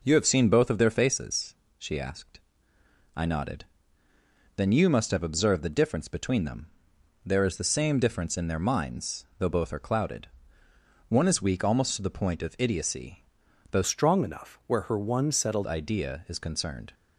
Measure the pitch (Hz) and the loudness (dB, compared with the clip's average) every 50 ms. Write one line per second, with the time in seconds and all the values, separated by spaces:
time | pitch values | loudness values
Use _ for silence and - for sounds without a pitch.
0 | - 127 151 151 - - - 131 127 101 113 117 123 - 120 101 117 110 - - | 4 6 4 4 4 4 4 4 6 6 6 6 6 4 4 4 4 4 4 4
1 | 120 135 - - - - - - - - _ _ _ _ _ _ - - 80 71 | 2 2 0 -2 -6 -6 -6 -8 -8 -8 _ _ _ _ _ _ -8 -6 -6 -4
2 | 67 65 67 - - _ _ - _ _ _ _ _ _ _ _ _ _ _ _ | -4 -8 -10 -14 -18 _ _ -20 _ _ _ _ _ _ _ _ _ _ _ _
3 | _ _ _ 76 82 82 80 76 71 - - - - _ _ _ _ _ _ _ | _ _ _ -4 -2 -2 -2 -2 -4 -6 -10 -12 -14 _ _ _ _ _ _ _
4 | _ _ _ _ _ _ _ _ _ _ _ - 98 98 107 143 185 185 147 113 | _ _ _ _ _ _ _ _ _ _ _ 0 2 4 6 6 6 6 4 2
5 | - - 104 85 82 82 78 82 101 107 95 80 73 85 78 - 151 - - 80 | 2 0 -2 -2 -2 -2 -2 0 2 2 2 2 0 -2 2 2 2 2 0 -8
6 | - - - 80 - - 131 117 82 71 60 57 76 - _ _ _ _ _ _ | -6 -6 -10 -8 -4 -2 -2 -2 -2 -2 -6 -10 -14 -16 _ _ _ _ _ _
7 | _ _ _ _ _ 95 98 98 98 95 - - 98 - - 147 151 156 147 131 | _ _ _ _ _ 0 2 2 2 2 0 -2 -4 -2 0 0 0 2 2 2
8 | 123 117 - - 85 80 - 90 85 82 80 80 87 117 131 98 73 64 60 71 | 2 0 0 -2 -4 -4 -4 -4 -4 -2 -2 -2 0 0 0 -2 -2 -4 -8 -10
9 | - - - - - _ _ _ 95 87 82 87 82 - - 73 - - 113 110 | -8 -10 -10 -10 -14 _ _ _ -4 0 0 0 -2 -2 -6 -12 -4 -2 -2 -2
10 | 98 - - 55 - - - - - - _ _ _ _ _ _ _ _ _ _ | -2 -4 -8 -12 -14 -18 -20 -20 -20 -20 _ _ _ _ _ _ _ _ _ _
11 | _ _ 113 123 165 190 180 - 95 98 92 90 - 101 113 127 131 - - - | _ _ 2 2 4 2 2 2 0 0 0 2 2 2 2 2 0 -2 -4 -4
12 | 98 92 - - 104 92 85 78 85 82 - - 123 120 104 80 73 - - - | -6 -6 -4 -2 -2 -2 -2 -2 -6 -8 -4 -2 -2 -2 -2 -2 -4 -4 -6 -8
13 | 62 64 90 _ _ _ _ _ _ _ _ _ _ - - 98 92 - - - | -10 -14 -16 _ _ _ _ _ _ _ _ _ _ -2 0 0 0 0 0 2
14 | - 151 185 196 135 90 - - - - - _ _ - 127 107 95 - 113 101 | 4 4 4 4 0 -2 -6 -12 -14 -18 -20 _ _ -2 -2 -2 0 -2 -2 -2
15 | 101 107 120 127 139 151 143 - - 113 107 104 98 - 80 80 78 - 110 101 | 0 -2 0 0 0 0 0 0 -2 0 -2 -2 -2 -2 -4 -4 -2 -2 -2 -2
16 | 80 67 65 78 - - - - - 82 80 - - 85 69 58 53 - _ _ | -2 -4 -6 -8 -10 -12 -12 -8 -6 -6 -6 -4 -6 -6 -8 -10 -14 -16 _ _
17 | _ _ _ | _ _ _